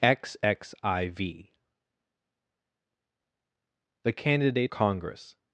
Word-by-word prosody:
XXIV. 90 Hz, -2 st, 0 dB, 2.5 s
The 115 Hz, -, +1 dB
Candidate 135 Hz, -2 st, +2 dB
Congress. 100 Hz, -7 st, -2 dB
100 Hz, 45 wpm, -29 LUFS, 90-125 Hz, 2.5 s, Candidate